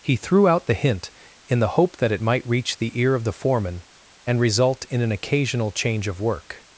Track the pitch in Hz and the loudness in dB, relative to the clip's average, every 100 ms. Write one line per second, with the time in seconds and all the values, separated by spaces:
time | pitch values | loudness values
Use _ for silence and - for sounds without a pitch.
0 | - 127 - 190 196 170 - 113 139 95 | 0 -2 2 4 6 4 0 0 0 -2
1 | - - - - - 123 110 - 180 - | -6 -18 -20 -20 -2 0 2 2 0 0
2 | 117 101 110 123 120 123 120 - - 120 | -2 0 0 -2 -2 -4 -2 -6 -4 0
3 | 127 131 113 - 135 127 95 87 - - | 0 0 -2 -2 -2 0 -2 -8 -14 -20
4 | - - - 120 120 107 127 135 - 123 | -20 -12 -2 0 2 2 0 0 -4 -2
5 | 117 104 - 143 131 120 107 - 120 110 | -2 -2 -2 -2 0 -2 -4 -2 -2 -2
6 | 101 90 113 85 - - - | -4 -4 -4 -4 -8 -20 -20